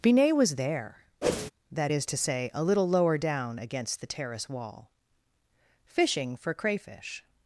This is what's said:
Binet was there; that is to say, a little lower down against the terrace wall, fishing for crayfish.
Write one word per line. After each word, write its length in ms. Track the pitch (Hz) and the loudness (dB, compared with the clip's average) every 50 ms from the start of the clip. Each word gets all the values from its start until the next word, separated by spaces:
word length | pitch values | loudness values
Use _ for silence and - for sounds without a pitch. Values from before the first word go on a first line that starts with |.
Binet 340 | - 233 247 254 277 302 320 | 6 6 6 8 6 6 6
was 200 | 294 262 180 147 | 4 4 2 2
there; 480 | 123 127 139 160 139 110 104 - - _ _ _ _ - - - - - - _ _ _ _ | -2 -4 -4 -4 -4 -6 -10 -14 -20 _ _ _ _ 0 0 0 0 -6 -10 _ _ _ _
that 220 | - 160 147 147 | -4 -2 0 0
is 160 | 151 147 135 | 0 -2 -2
to 100 | - - | -4 -4
say, 340 | 135 - - 131 127 123 120 - | -4 -2 -2 -2 -2 -4 -4 -4
a 100 | 143 160 | -2 2
little 240 | 175 202 208 190 180 | 2 4 4 4 4
lower 300 | 180 180 175 165 160 147 | 4 4 4 4 2 2
down 400 | 165 156 147 139 123 117 117 117 | 0 0 0 -2 -4 -6 -6 -8
against 420 | 117 113 - 131 117 - - - | -8 -6 -6 -6 -6 -6 -8 -8
the 60 | - | -8
terrace 420 | - - - 143 120 117 107 - - | -10 -8 -8 -6 -8 -8 -8 -8 -8
wall, 420 | 135 123 117 107 - - 107 _ _ _ _ _ _ _ _ _ _ _ _ _ _ _ _ _ _ _ _ | -8 -8 -8 -8 -12 -14 -20 _ _ _ _ _ _ _ _ _ _ _ _ _ _ _ _ _ _ _ _
fishing 540 | _ - - 349 - - 151 131 127 127 - | _ 0 2 2 2 2 -4 -4 -6 -8 -6
for 160 | - 170 160 | -6 -6 -6
crayfish. 680 | - - 214 208 202 - - 104 87 - - - - _ _ _ _ _ | -2 -2 -2 -2 -2 -6 -12 -20 -16 -14 -14 -14 -14 _ _ _ _ _